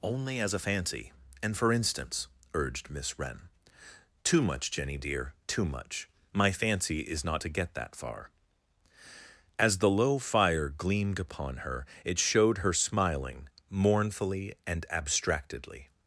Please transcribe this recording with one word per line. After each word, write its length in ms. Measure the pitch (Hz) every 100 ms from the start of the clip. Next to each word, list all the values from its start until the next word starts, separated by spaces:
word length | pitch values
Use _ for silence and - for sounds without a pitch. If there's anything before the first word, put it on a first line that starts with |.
'Only 360 | 92 127 131 127
as 140 | 104
a 60 | 98
fancy, 540 | - 98 87 60 - - - -
and 140 | 113 104
for 160 | 117
instance,' 560 | 117 110 - 64 - - _ _
urged 360 | 80 67 62 -
Miss 280 | 71 67 -
Wren. 320 | 65 62 - _ _ - - - _ _
'Too 180 | - 170
much, 300 | 110 65 -
Jenny, 260 | - 69 69
dear, 360 | 69 69 65 _ -
too 200 | - 90
much! 420 | 65 - - - _ _
My 200 | 98 101
fancy 480 | 92 113 101 - 78
is 240 | - 78
not 180 | 85 78
to 120 | -
get 260 | 76 87
that 200 | - -
far.' 360 | - 60 55 - _ _ _ _ _ _ _ - - - - _ -
As 200 | 110 95
the 120 | 101
low 280 | 98 131 139
fire 500 | - 113 92 80 73
gleamed 500 | 73 90 101 101 98
upon 400 | 90 - 71 62
her, 280 | 67 64 69 -
it 140 | - 87
showed 400 | - 113 110 101
her 140 | 98
smiling, 760 | 85 - 104 92 73 65 64 67 _ _
mournfully 880 | 95 101 104 107 98 98 95 98 - -
and 180 | 85 -
abstractedly. 1000 | 85 73 - - 76 - 60 - 64 - _